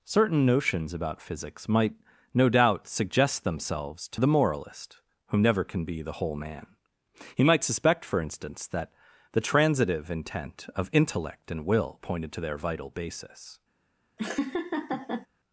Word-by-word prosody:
Certain 170 -10 +4
notions 125 - +2
about - - -5
physics - - -10
might 110 0 +4 0.4
no 125 +1 +6
doubt 120 -6 +5
suggest 130 +6 +2
themselves 75 -2 -4
to 110 - -8
the 130 - +4
moralist, 140 - 0 0.3
who - - 0
never 105 -3 +5
can 90 -2 -5
be 80 -1 -6
the 80 0 -8
whole 75 - -4
man; 75 -1 -10 0.7
he 130 - +4
might 160 0 +7
suspect, 160 +9 +3
for - - 0
instance, 75 - -8
that - - -6 0.4
the 110 - +3
transitive 130 - +3
intent 80 -3 -7
of 95 -1 -3
intellect 145 - +1
and 80 -2 -6
will 110 +3 +1
pointed 80 -3 -5
to - - -8
their 75 - -4
vital 80 -3 -5
basis. 85 +1 -10
100 Hz, 145 wpm, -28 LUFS, 80-130 Hz, 0.7 s, might